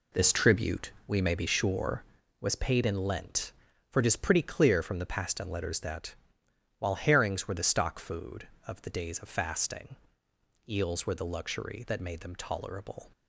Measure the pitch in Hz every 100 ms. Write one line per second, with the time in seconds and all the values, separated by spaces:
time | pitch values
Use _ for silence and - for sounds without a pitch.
0 | _ - - - 120 101 - 92 - -
1 | - 104 87 87 92 - 101 92 - -
2 | - _ _ _ 107 - - 123 113 98
3 | 98 90 - - - - _ _ _ 139
4 | 117 - - 175 - - 143 87 - 90
5 | - - 92 - 87 85 85 85 78 80
6 | - - _ _ _ _ _ _ 104 95
7 | - 147 107 95 - 92 - - 82 -
8 | - 87 - - - - - - - 92
9 | 85 82 - - 82 78 - - - 131
10 | _ _ _ _ _ _ - 101 90 87
11 | - 87 87 85 - - - - 120 110
12 | 90 82 87 87 - 82 - 95 - -
13 | - _